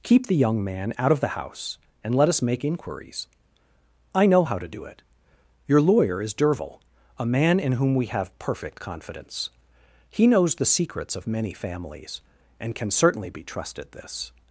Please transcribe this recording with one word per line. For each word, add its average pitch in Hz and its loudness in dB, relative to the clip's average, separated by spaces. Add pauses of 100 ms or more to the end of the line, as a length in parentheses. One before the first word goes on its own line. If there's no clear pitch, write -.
Keep 247 4
the 190 2
young 113 4
man 95 -4
out 127 2
of 147 4
the 117 -2
house, - -10 (260)
and 117 0
let 143 4
us - -2
make 120 -2
inquiries 85 -8 (880)
"I 190 6
know 185 6
how 120 -2
to 87 -8
do 80 -10
it. - -18 (680)
Your 147 6
lawyer 151 4
is 107 -6
Derville, 147 0 (360)
a 120 -4
man 156 4
in 135 0
whom 135 2
we 127 0
have - -6
perfect - -8
confidence; - -12 (600)
he 220 4
knows 185 4
the - -2
secrets - -2
of - -8
many 110 -4
families, 87 -10 (380)
and 117 -8
can 104 -4
certainly 104 2
be 78 -14
trusted - -12
this. - -14 (200)